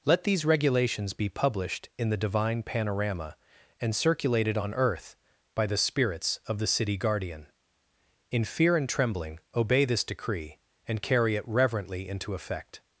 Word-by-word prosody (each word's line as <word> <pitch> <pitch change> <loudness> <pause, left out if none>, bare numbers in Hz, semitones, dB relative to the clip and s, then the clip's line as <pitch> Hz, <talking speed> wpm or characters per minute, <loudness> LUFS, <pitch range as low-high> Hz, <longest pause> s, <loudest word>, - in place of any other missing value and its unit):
Let 165 +5 +4
these 195 -6 +1
regulations 125 -10 +3
be 105 -1 -2
published 95 -5 -2
in 120 -2 -1
the 110 - +1
Divine 110 +2 0
Panorama 105 -8 -3 0.4
and 115 -2 -1
circulated 120 -7 +2
on 100 -1 -2
earth 125 -9 0 0.4
by 110 -1 +1
the 105 0 -2
spirits 105 - +1
of 110 - -2
the 110 +1 -2
City 105 -3 +2
Guardian. 95 -7 -2 0.8
In 120 -2 +1
fear 170 +9 +4
and 140 -5 -2
trembling 90 -13 -1 0.2
obey 125 +4 +4
this 120 -5 +2
decree 80 -8 -6 0.3
and 110 -2 -3
carry 115 -4 +3
it 105 - -4
reverently 105 -6 0
into 100 +1 -5
effect." 95 - -8
110 Hz, 150 wpm, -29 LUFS, 100-125 Hz, 0.8 s, Let